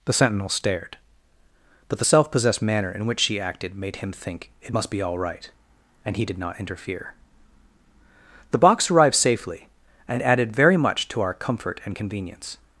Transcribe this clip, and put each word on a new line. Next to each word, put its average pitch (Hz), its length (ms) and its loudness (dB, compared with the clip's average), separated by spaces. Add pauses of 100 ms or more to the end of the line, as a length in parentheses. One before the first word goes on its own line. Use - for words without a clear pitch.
The - 80 0
sentinel 104 360 2
stared, - 480 -4 (880)
but - 120 -4
the 117 60 0
self 151 280 4
possessed 120 300 2
manner 107 300 0
in 104 160 -6
which 117 120 -2
she 104 220 0
acted 92 340 -8
made 98 220 -8
him 98 160 -8
think - 380 -10 (100)
it - 140 -8
must 110 180 -2
be 98 100 -4
all 90 180 -4
right, 85 320 -6 (540)
and 101 120 -4
he 117 80 0
did 95 140 -6
not 87 220 -8
interfere. 92 540 -8 (1400)
The 123 80 2
box 190 320 6
arrived 156 240 6
safely, - 560 -2 (380)
and 123 140 -4
added 123 300 2
very 156 240 6
much 135 320 0
to - 120 -4
our 92 140 0
comfort - 500 -4
and 101 100 -8
convenience. 98 640 -8 (220)